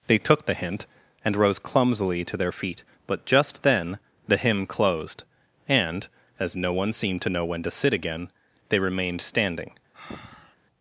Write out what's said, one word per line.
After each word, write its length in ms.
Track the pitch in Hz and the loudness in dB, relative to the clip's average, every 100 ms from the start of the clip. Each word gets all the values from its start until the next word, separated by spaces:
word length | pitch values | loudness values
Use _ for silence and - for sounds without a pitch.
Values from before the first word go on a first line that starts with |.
| - | 2
They 100 | 110 | 2
took 280 | - 151 | 4 2
the 100 | - | 2
hint 320 | - 87 101 - _ _ _ | -4 -4 -6 -10 _ _ _
and 120 | 110 | -4
rose 240 | 101 101 98 | 2 2 2
clumsily 640 | - 135 123 110 95 87 | 0 2 2 2 0 -2
to 120 | 85 95 | -4 -2
their 140 | 90 | -4
feet, 340 | - 92 85 _ _ - | -2 -8 -8 _ _ -6
but 180 | 95 | -6
just 380 | - 131 156 - | 4 4 4 2
then 360 | 139 113 85 101 _ _ - | 2 4 0 -8 _ _ 0
the 100 | 101 | 2
hymn 280 | 120 104 | 4 2
closed, 580 | 95 - 104 82 82 - - _ _ _ - | -2 2 2 2 -6 -12 -18 _ _ _ 0
and, 400 | 135 85 87 - _ _ _ | 0 2 -6 -8 _ _ _
as 160 | 90 | -4
no 180 | 90 90 | -2 -2
one 200 | 90 101 | 0 -2
seemed 280 | 110 104 90 | -2 -4 -2
to 60 | 104 | -2
know 160 | 90 | -2
when 180 | 85 85 | -2 -4
to 80 | 85 | -4
sit 220 | - 143 | 0 0
again, 360 | 104 82 80 90 _ _ _ _ | 0 -4 -6 -10 _ _ _ _
they 100 | 104 | 0
remained 420 | 95 92 90 87 | 0 -2 -4 -4
standing. 560 | - - 101 82 - _ _ - - - - - - _ _ _ | -4 -2 -2 -4 -10 _ _ -20 -16 -16 -16 -20 -20 _ _ _